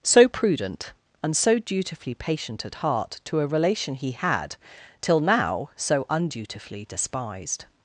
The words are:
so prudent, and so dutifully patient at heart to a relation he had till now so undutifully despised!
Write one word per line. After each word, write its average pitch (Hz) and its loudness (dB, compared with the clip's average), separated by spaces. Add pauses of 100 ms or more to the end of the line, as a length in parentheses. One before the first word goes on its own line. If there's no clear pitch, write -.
so 240 10
prudent, 139 -2 (300)
and 156 0
so 233 4
dutifully 185 -4
patient - -6
at 104 -12
heart 127 -2
to 156 0
a 147 0
relation 156 0
he 131 -4
had 117 -4 (440)
till 160 2
now 135 0
so 139 -2
undutifully 117 -6
despised! 104 -8 (200)